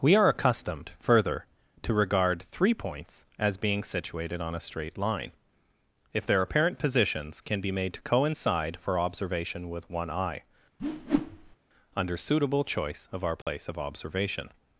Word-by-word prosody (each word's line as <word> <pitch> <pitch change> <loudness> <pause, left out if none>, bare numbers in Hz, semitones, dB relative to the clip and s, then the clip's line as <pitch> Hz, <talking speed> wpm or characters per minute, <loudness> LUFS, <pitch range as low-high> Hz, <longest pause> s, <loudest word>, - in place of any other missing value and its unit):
We 155 +9 +9
are 210 -2 +8
accustomed 110 - +1
further - - +4 0.4
to - - +1
regard 95 -4 +3
three 185 - +3
points - - -9
as 105 -2 +1
being 100 0 +1
situated 85 -2 -4
on 80 0 -3
a - - -4
straight 80 -1 -6
line, 100 0 -1 0.8
if - - -1
their 95 - +5
apparent 155 - +3
positions 105 - +2
can 105 -2 -2
be 95 0 -2
made 95 -1 -1
to - - -10
coincide 120 - +2
for 90 - 0
observation 90 -1 -2
with 85 0 -8
one 85 -1 -3
eye, 90 -2 -3 1.5
under 90 -3 -1
suitable 145 -1 +3
choice - - -3
of 95 -1 -5
our 80 -1 +1
place - - -6
of - - -7
observation. 100 +2 -3
95 Hz, 150 wpm, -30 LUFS, 85-110 Hz, 1.5 s, We